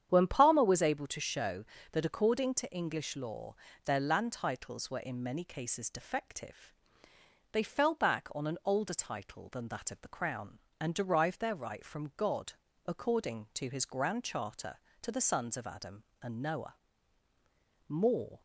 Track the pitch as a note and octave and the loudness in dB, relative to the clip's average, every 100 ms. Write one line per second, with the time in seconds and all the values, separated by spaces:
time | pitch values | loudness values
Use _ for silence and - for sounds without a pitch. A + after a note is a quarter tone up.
0 | _ F3+ F#3 - D4 D#4 A3 F3 D#3+ D3 | _ 6 6 8 8 10 6 6 4 2
1 | C#3+ - - C#3+ G#2+ F2+ A2 - - D#3 | -4 -6 -4 -2 -2 -4 -10 -20 -4 0
2 | D3+ - G#3+ A#3+ C4 C4 - F3+ E3+ D#3 | 0 4 4 4 2 0 -4 -4 -2 -2
3 | C#3+ C#3+ A#2+ A2+ A2 - - - - C#3 | -4 -6 -6 -6 -10 -14 -20 -8 0 2
4 | C#3+ E3 A#3 - E3 B2+ - A2+ - B2+ | 4 2 0 -2 -2 -2 -6 -8 -6 -6
5 | B2+ B2 B2 C#3+ F3 - A#2+ - A#2 E3 | -4 -4 -4 -4 -6 -8 -6 -6 -6 -10
6 | - C4 _ - - - - _ _ _ | -6 -6 _ -14 -14 -16 -20 _ _ _
7 | - - - _ _ A3 G#3+ - D4 D#4+ | -20 -20 -20 _ _ -2 -2 2 2 4
8 | G3 A#2+ - D3 D3+ E3+ - G3+ G#3 E3+ | 2 2 -4 -4 -4 -2 0 0 0 -6
9 | - G#2+ - - F#2+ B2+ A#2 A2 - G#2 | -6 -8 -8 -16 -10 -8 -6 -6 -8 -10
10 | - - E3+ A2+ G#2 - _ _ D#3+ E3 | -16 -6 -4 -4 -10 -16 _ _ -2 0
11 | F#3+ E3 E3+ - A3+ F#3 A2+ G#2+ - D3+ | 2 4 4 2 -4 -2 -6 -8 -8 -8
12 | D3 - G#3 B2+ - - _ _ - F3 | -8 -2 0 0 -4 -16 _ _ -8 -4
13 | - A#3 C3 A2+ G#2+ - C3 C3 - C3 | 0 0 0 -6 -8 -6 -4 -4 -4 0
14 | C#3+ A#3 - C#3 G#2+ - F2 - _ _ | 0 0 -4 -4 -4 -6 -12 -12 _ _
15 | - A#3+ - D3+ A#2 B2+ F#2+ - F#2+ G2+ | -6 -2 0 0 -2 -6 -8 -10 -12 -14
16 | _ _ B2+ A2+ D3 D#3 - - _ _ | _ _ -8 -4 -4 -4 -6 -14 _ _
17 | _ _ _ _ _ _ _ _ _ D3 | _ _ _ _ _ _ _ _ _ 2
18 | A3+ G3 G#2 - | 2 2 -2 -10